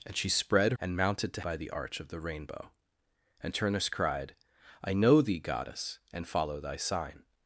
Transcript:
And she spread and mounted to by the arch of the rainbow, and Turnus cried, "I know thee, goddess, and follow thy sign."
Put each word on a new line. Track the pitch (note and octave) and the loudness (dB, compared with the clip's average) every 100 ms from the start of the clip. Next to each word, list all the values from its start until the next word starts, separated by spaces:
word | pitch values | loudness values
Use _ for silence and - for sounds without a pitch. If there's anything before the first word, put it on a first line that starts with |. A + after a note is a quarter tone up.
And | - - | -6 -4
she | F#2+ | 0
spread | - - G2 G#2+ B2 | 0 4 6 6 2
and | F#2 F2+ | -2 2
mounted | F#2+ G2+ G#2 | 2 2 -4
to | - | -4
by | F2 D#2+ | -6 -4
the | D#2+ | -4
arch | - B1 - | -6 -6 -8
of | D2 | -10
the | E2+ | -8
rainbow, | D#2+ D#2 D2 - - _ _ _ _ _ _ _ | -6 -6 -8 -12 -12 _ _ _ _ _ _ _
and | D#2 | -6
Turnus | - G#2+ G2 - | -2 0 0 -2
cried, | - E2 C#2+ C#2 - _ _ - - | 0 0 0 -6 -14 _ _ -20 -10
"I | - | -2
know | G2 A2+ D#3 | 4 8 8
thee, | A2+ E2+ | 6 -2
goddess, | D#2+ B1 - - - - _ | -2 -4 -6 -8 -10 -10 _
and | E2+ D#2+ | -10 -2
follow | F2 D2+ D2 | 0 0 -4
thy | D2 C#2+ | -6 -6
sign." | - F#2 D2+ - _ _ | -2 -2 -4 -10 _ _